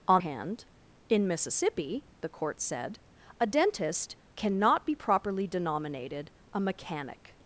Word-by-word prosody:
On 185 -1 +8
hand, 175 - -4 0.4
in 205 -3 +5
Mississippi, 350 - 0 0.2
the - - -5
Court - - -5
said, - - -3 0.4
"A 235 - +5
dentist 335 - +2 0.2
cannot 210 +1 +4
be 310 -1 +1
properly 195 -4 +2
denominated 150 -5 -4 0.2
a 205 - -1
'mechanic. 165 -8 -5
190 Hz, 120 wpm, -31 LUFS, 155-215 Hz, 0.4 s, On